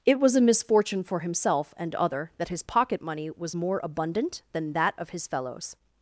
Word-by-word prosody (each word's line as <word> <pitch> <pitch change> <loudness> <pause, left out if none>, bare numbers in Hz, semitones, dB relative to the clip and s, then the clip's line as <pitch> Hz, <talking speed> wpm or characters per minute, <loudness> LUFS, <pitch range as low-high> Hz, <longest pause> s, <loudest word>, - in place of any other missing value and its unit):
It 260 +1 +6
was 265 -1 +6
a 260 - +7
misfortune 215 -4 +5
for 180 -1 -3
himself 170 -4 0
and 165 -2 -6
other 160 -2 -1
that 170 +1 -4
his 175 -2 -5
pocket 235 -4 +1
money 155 -1 -6
was 170 +1 -8
more 175 +3 -2
abundant 170 - -3
than 160 -2 -4
that 160 -1 +3
of 170 - -8
his 175 -3 -7
fellows. 130 -2 -6
170 Hz, 200 wpm, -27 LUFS, 160-210 Hz, -, a